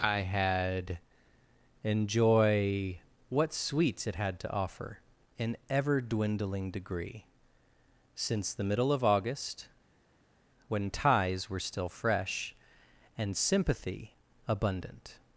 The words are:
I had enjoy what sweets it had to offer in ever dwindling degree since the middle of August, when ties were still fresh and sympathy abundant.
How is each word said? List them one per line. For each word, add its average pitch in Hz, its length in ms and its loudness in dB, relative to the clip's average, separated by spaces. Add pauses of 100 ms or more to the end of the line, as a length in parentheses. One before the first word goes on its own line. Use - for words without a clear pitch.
I 104 200 2
had 92 760 0 (840)
enjoy 107 1120 4 (320)
what 151 240 0
sweets 143 540 0
it 107 80 -4
had 95 260 -2
to - 100 -6
offer - 460 -4 (400)
in 113 200 -2 (120)
ever 139 320 2
dwindling 104 720 0
degree 92 540 -6 (920)
since - 380 -4
the 101 100 -4
middle 110 280 2
of 135 120 0
August, 107 640 0 (1000)
when 101 220 -2
ties 92 580 2
were 95 120 -4
still - 280 -4
fresh - 640 -2 (640)
and 101 200 -2
sympathy 127 760 0 (360)
abundant. 98 680 -2 (180)